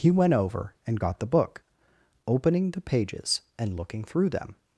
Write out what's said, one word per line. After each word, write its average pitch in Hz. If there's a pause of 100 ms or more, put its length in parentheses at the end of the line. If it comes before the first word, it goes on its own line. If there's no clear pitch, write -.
He 165
went 180
over 98 (140)
and 117
got 87
the 110
book, 135 (640)
opening 170
the 180
pages - (160)
and 104
looking 95
through 180
them. - (220)